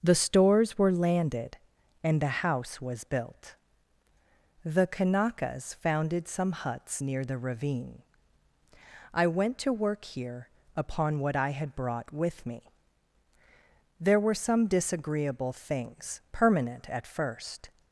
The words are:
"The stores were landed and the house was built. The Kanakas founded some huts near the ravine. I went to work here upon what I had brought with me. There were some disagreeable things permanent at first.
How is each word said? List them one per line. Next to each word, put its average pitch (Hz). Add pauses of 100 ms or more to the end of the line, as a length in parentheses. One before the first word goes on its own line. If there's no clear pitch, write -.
"The 170
stores 202
were 196
landed 170 (460)
and 160
the 139
house 139
was 123
built. - (1080)
The 175
Kanakas 185
founded 160
some 185
huts -
near 135
the 131
ravine. 127 (1080)
I 170
went 196
to 269
work 208
here 123 (260)
upon 151
what 143
I 139
had 143
brought 120
with 160
me. 120 (1300)
There 202
were 214
some 226
disagreeable 147
things - (100)
permanent 139
at 120
first. - (220)